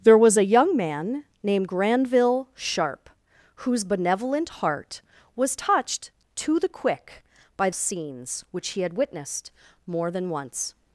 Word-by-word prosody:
There 225 -1 +11
was 225 -1 +8
a 210 -3 +6
young 250 - +6
man 205 - -3 0.2
named 200 -2 +1
Granville 245 +6 +3
Sharp, - - -2 0.6
whose 245 -3 +1
benevolent 205 - 0
heart - - -4 0.3
was 265 +2 +1
touched 400 0 0 0.2
to 310 +2 +1
the 370 +1 0
quick - - -4 0.4
by 195 -1 +2
scenes 145 -10 -4
which 180 -1 -5
he 195 - -4
had 175 0 -4
witnessed 170 - -4 0.4
more 170 -1 -3
than 185 0 -4
once. 145 -6 -5
205 Hz, 135 wpm, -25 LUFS, 180-255 Hz, 0.6 s, There